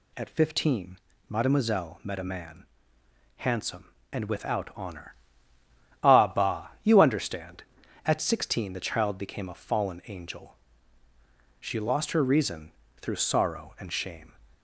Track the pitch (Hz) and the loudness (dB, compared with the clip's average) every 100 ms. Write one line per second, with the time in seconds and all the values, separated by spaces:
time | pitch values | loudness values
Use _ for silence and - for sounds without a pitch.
0 | _ - 110 - 156 - 156 117 87 92 | _ -12 -8 0 0 2 0 -2 -4 -18
1 | _ _ _ 107 131 143 113 101 82 - | _ _ _ 0 2 2 2 -2 -4 -12
2 | 101 95 92 92 82 80 - _ _ _ | -8 -6 -6 -8 -10 -18 -20 _ _ _
3 | _ _ _ _ 131 117 - 90 - _ | _ _ _ _ -2 -2 -4 -12 -18 _
4 | _ 131 104 107 - 113 92 - 92 80 | _ -8 -4 -4 -2 -4 -6 -10 -10 -10
5 | - - _ _ _ _ _ _ _ _ | -18 -20 _ _ _ _ _ _ _ _
6 | 143 127 104 98 98 87 82 - 208 220 | 8 8 8 2 0 0 -10 -4 6 8
7 | 151 104 - 87 80 - - _ - - | 8 4 -4 -8 -10 -20 -20 _ -20 -6
8 | - 156 - 220 - - 98 92 - 117 | -2 -2 0 -2 -2 -4 -4 -6 -4 -2
9 | 107 95 101 - 92 87 - 110 98 87 | -2 -2 -8 -8 -8 -10 -4 -2 -2 -6
10 | - 95 85 90 - _ _ _ _ _ | -12 -12 -12 -14 -16 _ _ _ _ _
11 | _ _ _ _ _ _ - 110 107 139 | _ _ _ _ _ _ -8 -6 -2 -2
12 | - 165 131 147 - 80 78 _ _ _ | 0 0 4 2 2 -6 -12 _ _ _
13 | - 104 - 123 92 80 80 - 90 - | -6 -4 0 2 0 -2 -14 -14 -8 -6
14 | 95 82 - - - _ | -8 -12 -20 -20 -20 _